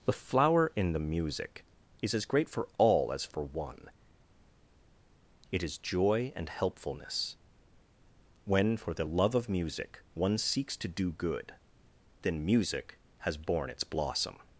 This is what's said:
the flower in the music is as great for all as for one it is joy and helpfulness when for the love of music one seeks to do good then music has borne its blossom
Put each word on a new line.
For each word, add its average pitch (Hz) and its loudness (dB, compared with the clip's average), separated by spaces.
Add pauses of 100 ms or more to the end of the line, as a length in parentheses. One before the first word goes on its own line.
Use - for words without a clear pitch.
the - 2
flower 160 2
in 92 2
the 80 0
music 78 -2 (380)
is 110 -2
as 107 0
great - 0
for - -6
all 78 6
as 71 -4
for 76 -6
one 71 -8 (1600)
it 90 0
is 78 -6
joy 104 2
and 85 -6
helpfulness - -6 (1080)
when 101 4
for 87 -6
the 80 -2
love 87 2
of 117 0
music 87 -4 (120)
one 98 2
seeks - -4
to 101 -6
do 90 -2
good 82 -4 (720)
then 80 -2
music 92 0 (200)
has 82 -2
borne 78 -2
its - -8
blossom - -4 (220)